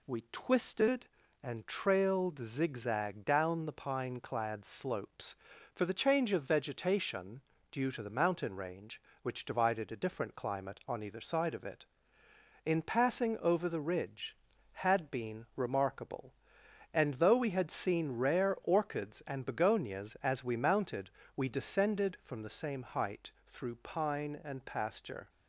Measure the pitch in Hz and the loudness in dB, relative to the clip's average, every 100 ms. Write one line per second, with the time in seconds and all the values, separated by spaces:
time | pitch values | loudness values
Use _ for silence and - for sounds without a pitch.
0 | - 120 - - - 254 - - 220 254 | -4 -6 -4 -10 2 2 2 2 2 2
1 | - _ _ _ 131 113 - - 196 190 | -6 _ _ _ -8 -8 -8 -2 4 4
2 | 190 190 185 143 113 120 160 123 117 107 | 4 2 0 -2 -6 0 0 0 0 0
3 | 104 104 101 147 160 165 156 - 147 131 | 0 -4 2 4 4 0 -4 -6 -4 -2
4 | 127 123 - 120 110 107 - - 135 110 | -2 -6 -4 -4 -2 -6 -6 -6 -2 -2
5 | - - - - - - - - 170 185 | -4 -12 -12 -12 -20 -20 -20 -2 -2 2
6 | 269 277 233 185 135 156 147 135 185 196 | 4 4 4 0 2 0 2 -2 0 2
7 | - 98 92 123 _ _ _ 135 135 123 | 0 -6 -8 -14 _ _ _ -2 -2 -2
8 | 101 113 175 170 123 95 92 92 107 - | -6 2 2 2 -4 -4 -8 -8 -14 -18
9 | _ _ 123 - - 117 117 113 107 107 | _ _ -6 -6 -2 2 4 2 -4 -4
10 | 180 - 110 - 113 98 95 - - 117 | -4 -2 -6 -4 -4 -4 -6 -12 -6 -6
11 | 104 110 - 160 165 117 101 - - _ | -6 -8 -4 0 0 -4 -8 -10 -20 _
12 | _ _ - - _ - - 160 - 226 | _ _ -20 -20 _ -8 0 0 2 2
13 | 247 - 233 220 170 170 170 165 147 175 | 2 2 0 2 2 2 0 -2 -2 -2
14 | 101 104 - - _ _ _ - 180 196 | -4 -8 -14 -14 _ _ _ -2 2 2
15 | 151 127 110 110 117 - 123 135 139 - | 0 -6 -6 -8 -10 -4 0 2 2 0
16 | - - - _ _ - - - - 160 | -10 -10 -12 _ _ -20 -20 -20 -4 2
17 | 147 127 170 247 233 180 180 - - 170 | 2 6 6 6 4 0 0 0 2 2
18 | 151 117 131 175 196 - - 190 214 113 | 0 0 2 4 2 0 4 4 4 -4
19 | 101 - - 135 127 117 180 220 117 95 | -4 -10 -6 -4 -4 4 4 4 0 -4
20 | 107 - 135 131 123 117 143 202 190 104 | -6 -4 -2 0 0 2 4 2 0 -6
21 | 95 - - - 131 127 - - 208 202 | -8 -18 -12 -4 -2 0 0 2 2 2
22 | 196 180 - 110 107 - 151 135 123 139 | -2 -4 -10 -8 -6 -4 -4 -6 -4 -2
23 | 104 104 - _ - - 123 117 - 165 | -2 -4 -16 _ -20 -8 -8 -8 -8 -2
24 | 151 147 147 147 151 135 - 127 110 - | -2 -2 -4 -8 -8 -10 -6 -4 -4 -6
25 | - - - _ | -12 -12 -12 _